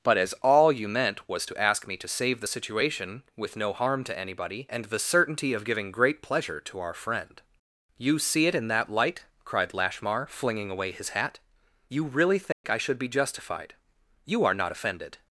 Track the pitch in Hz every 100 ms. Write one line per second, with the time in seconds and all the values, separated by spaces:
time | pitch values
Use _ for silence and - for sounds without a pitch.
0 | - 104 95 - 131 143 156 131 104 117
1 | 120 98 - 90 - - 104 104 101 92
2 | 90 - 127 120 104 - - 110 147 -
3 | 92 113 _ - 104 110 104 98 127 135
4 | 123 92 95 90 87 104 139 120 107 110
5 | - 175 165 151 139 113 104 110 98 95
6 | 127 151 - - - 78 - 95 87 -
7 | - 113 80 - _ _ _ _ _ _
8 | 127 151 - 160 165 170 113 110 110 107
9 | 139 - - _ - 107 90 92 92 -
10 | 104 110 143 - 127 110 101 95 95 90
11 | - 101 135 - _ _ _ _ _ 131
12 | 156 131 175 196 - - - 110 - 127
13 | 127 139 135 - - 82 76 - _ _
14 | _ _ - 226 117 95 87 - 107 87
15 | 76 - _